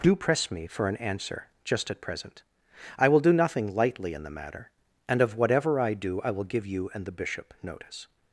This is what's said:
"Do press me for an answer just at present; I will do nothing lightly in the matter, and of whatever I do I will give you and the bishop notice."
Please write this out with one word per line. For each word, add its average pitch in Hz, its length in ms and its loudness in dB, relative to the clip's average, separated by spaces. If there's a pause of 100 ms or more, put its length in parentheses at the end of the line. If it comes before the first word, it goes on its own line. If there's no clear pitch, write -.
"Do 185 140 8
press - 340 0
me 82 160 -8
for 98 220 -2
an 98 100 -2
answer - 500 -8 (160)
just - 280 -2
at 98 100 -8
present; - 400 -12 (560)
I 135 100 6
will 147 120 8
do 165 120 6
nothing 135 440 2
lightly 104 380 0
in 73 100 -10
the 73 80 -12
matter, 73 400 -14 (380)
and 123 120 2
of 113 160 4
whatever 135 440 2
I 110 140 0
do 98 260 -4
I 120 100 -2
will 98 140 -4
give 101 200 -4
you 92 300 -4
and 98 100 -8
the 92 60 -6
bishop - 420 -8 (100)
notice." - 440 -14 (260)